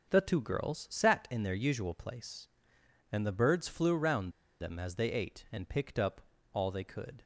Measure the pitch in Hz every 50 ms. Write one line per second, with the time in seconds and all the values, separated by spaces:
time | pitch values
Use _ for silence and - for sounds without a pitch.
0 | _ _ - 196 196 - 185 151 107 - 92 98 - 123 151 - - - - -
1 | - 220 202 - - - 123 113 104 95 92 101 120 143 139 120 98 87 82 -
2 | - 101 120 120 - - - - - _ _ _ _ _ _ _ _ _ _ _
3 | _ _ - 104 107 104 95 95 120 135 170 175 - - - - 165 170 170 160
4 | 151 160 147 110 95 90 - _ _ _ _ _ 85 80 85 85 90 90 87 98
5 | 113 113 - 120 92 - - - - - - 101 92 _ - 143 139 - - -
6 | 101 95 - - - - _ _ _ _ - 107 95 95 95 95 95 - - 110
7 | 104 - 135 127 -